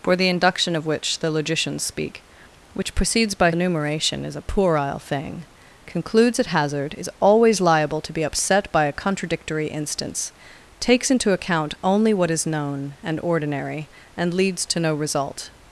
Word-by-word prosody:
For 185 - +3
the 185 0 +3
induction 180 -1 +2
of 155 0 -4
which 150 -1 -1
the 165 - -1
logicians 155 - -1
speak, - - -5 0.5
which 190 - -5
proceeds 210 +2 +2
by 175 -3 +4
enumeration, 155 - 0
is 75 - -9
a - - -9
puerile 155 -8 0
thing, 150 +3 -7 0.4
concludes 225 +9 +2
at 255 - +1
hazard, 145 -3 -1
is - - -8
always 220 0 +6
liable 155 -3 +3
to - - -10
be 160 - -3
upset 190 +6 +1
by 155 -2 +4
a 145 - -2
contradictory 165 -5 -3
instance, 150 0 -4 0.5
takes 245 +2 +4
into 235 -6 +3
account 165 -4 -1
only 210 +4 +4
what 175 -4 +1
is 165 -1 0
known 140 -3 -5
and 160 -2 -4
ordinary, 150 -3 -3 0.3
and 175 +1 -1
leads 190 0 +1
to 170 - 0
no 160 -1 +1
result. 150 -2 -4
165 Hz, 165 wpm, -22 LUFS, 150-190 Hz, 0.5 s, always